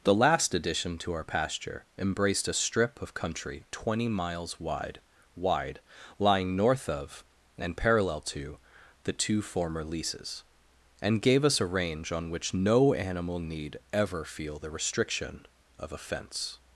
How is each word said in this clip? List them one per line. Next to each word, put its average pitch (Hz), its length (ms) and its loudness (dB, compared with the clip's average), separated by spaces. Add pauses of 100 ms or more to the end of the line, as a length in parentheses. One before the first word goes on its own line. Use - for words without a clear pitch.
The 101 120 6
last 139 400 4
addition 85 440 -2
to 87 140 -4
our 80 100 -4
pasture - 640 -4 (100)
embraced 98 520 0
a 85 80 -2
strip - 480 0
of - 100 -12
country 71 560 -6
twenty 113 380 -2
miles 87 520 -2
wide 78 400 -4 (360)
wide, 73 440 0 (380)
lying 95 380 4
north 120 340 2
of 71 340 -6 (320)
and - 220 -6
parallel 101 420 4
to 73 380 -8 (460)
the 95 100 -2
two 107 300 0
former 80 400 -2
leases, - 600 -6 (600)
and 107 180 2
gave 135 240 6
us 143 160 4
a 98 60 2
range 85 440 -2
on 82 200 -2
which 82 220 -4
no 113 420 6
animal 87 420 -2
need 80 400 -6 (160)
ever 92 320 0
feel 76 320 -8
the 76 140 -8
restriction - 720 -4 (320)
of - 160 -10
a 76 60 -10
fence. - 600 -8 (140)